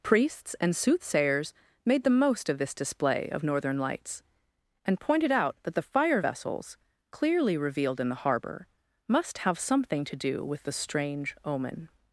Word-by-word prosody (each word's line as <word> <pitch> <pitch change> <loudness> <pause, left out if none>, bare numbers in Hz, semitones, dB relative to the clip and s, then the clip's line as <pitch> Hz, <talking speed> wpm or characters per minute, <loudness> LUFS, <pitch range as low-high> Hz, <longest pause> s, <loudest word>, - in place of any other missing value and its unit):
Priests 240 +8 +3
and 175 0 +2
soothsayers 150 - +2 0.3
made 260 +3 +4
the 270 - +4
most 255 - +4
of 150 - +1
this 140 0 -3
display 140 0 -1
of - - -5
Northern 140 -2 0
Lights, 135 -1 -4 0.6
and 190 -1 +1
pointed 310 0 +2
out 265 - +3
that - - -6
the - - +2
fire 290 +4 +3
vessels, - - -4 0.3
clearly 300 - +2
revealed 140 -3 -1
in 125 - 0
the 125 - -2
harbor, 135 +7 -2 0.4
must 295 +9 +1
have 185 -4 +1
something 250 - +1
to - - -8
do 135 0 -3
with 145 0 -6
the 145 - -5
strange 145 -1 -3
omen. 145 +2 -5
155 Hz, 165 wpm, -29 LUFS, -, 0.6 s, made